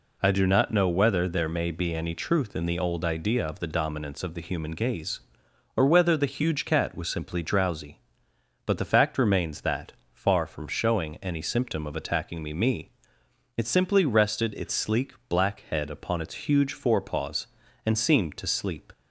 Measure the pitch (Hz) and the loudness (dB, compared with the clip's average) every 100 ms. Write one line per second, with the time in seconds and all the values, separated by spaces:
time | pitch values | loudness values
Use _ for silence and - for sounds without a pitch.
0 | _ _ 98 98 95 98 - 107 95 87 | _ _ 2 4 4 4 4 2 2 4
1 | 110 95 90 85 80 85 85 85 87 80 | 4 4 0 0 -2 -2 -2 -2 -2 0
2 | 82 82 - 170 113 87 85 85 87 85 | -2 -4 0 0 0 -2 -2 0 0 0
3 | 82 80 80 120 80 78 82 82 78 76 | -2 -2 0 0 -2 -4 -4 -2 -2 -4
4 | 76 76 87 85 80 87 78 80 120 95 | -6 -6 -6 -8 -6 -4 -4 -4 -4 -4
5 | 78 - _ _ _ _ _ - 139 175 | -8 -12 _ _ _ _ _ 2 4 6
6 | 170 156 139 - 165 151 - 151 95 - | 4 2 0 0 -2 -2 0 0 0 -4
7 | 85 - 78 90 82 101 92 80 76 - | -4 -4 -4 -4 0 2 2 -2 -8 -16
8 | _ _ _ _ _ _ - 95 - 117 | _ _ _ _ _ _ -4 -2 2 4
9 | 147 - 117 95 82 76 80 71 - _ | 4 2 4 4 0 -2 -2 -4 -8 _
10 | _ _ - 90 80 - 76 - 110 110 | _ _ 2 2 0 -6 -6 -2 0 0
11 | 78 76 95 82 - 120 127 80 76 78 | -2 -4 -6 -4 -2 -2 0 -4 -4 -6
12 | - 82 - 82 78 78 123 95 - _ | -2 -4 -2 -8 -6 -2 0 -2 -8 _
13 | _ _ _ _ _ - - 180 185 196 | _ _ _ _ _ -6 0 0 2 2
14 | 156 107 104 - 113 92 85 - - 110 | 4 4 2 0 -4 -4 -6 -4 0 0
15 | 135 - _ 87 95 - - 78 71 76 | 0 -10 _ 2 2 -2 -4 -4 -4 -8
16 | - 87 80 - - 143 139 - 127 107 | -4 -4 -4 -8 0 0 0 -2 2 2
17 | - 78 69 - - _ _ _ - 110 | 0 -4 -4 -8 -10 _ _ _ -2 0
18 | - 143 85 - 95 - 101 78 - - | 2 2 2 -6 -6 -4 -4 -8 -12 -20
19 | _ | _